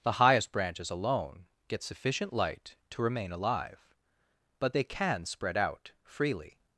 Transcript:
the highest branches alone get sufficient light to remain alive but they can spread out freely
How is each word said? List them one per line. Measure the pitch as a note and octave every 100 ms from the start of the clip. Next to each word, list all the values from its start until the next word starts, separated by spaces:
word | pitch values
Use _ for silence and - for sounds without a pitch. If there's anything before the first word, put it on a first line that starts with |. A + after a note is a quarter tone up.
the | A#2+
highest | G#2+ B2 B2+ -
branches | G#2 F#2 E2+ F2
alone | F2+ G#2+ C3 D2 E2+ F2+ _ _
get | G#2+
sufficient | - - C3 - G2+
light | A2+ E2+ - - - _
to | -
remain | A#2 B2 F#2
alive | F2 G#2 A2+ - - _ _ _ _ _ _ _ _
but | C3
they | D3
can | C3 - F#3+ G2+
spread | E2 - F#2+ F#2
out | F#2 D2 - _
freely | _ - D3 G2 - _ _